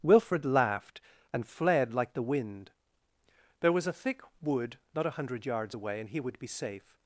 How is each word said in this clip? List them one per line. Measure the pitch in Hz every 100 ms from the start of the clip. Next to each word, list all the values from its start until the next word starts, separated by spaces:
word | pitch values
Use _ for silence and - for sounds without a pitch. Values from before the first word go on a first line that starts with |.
Wilfred | 151 226 - 170
laughed | 139 135 117 101 - - - _ _
and | 123 113
fled | - 165 160 120
like | 123 120
the | -
wind; | 120 143 110 101 98 _ _ _ _ _ _ _ _ _
there | 170
was | 180 170
a |
thick | - 262 262 - _
wood | 151 135 120 - _
not | 156
a | 160
hundred | - 139 123 123
yards | 117 107
away | 120 104 104
and | 110
he | 151
would | 127 117
be | 131
safe. | - 120 98 _ _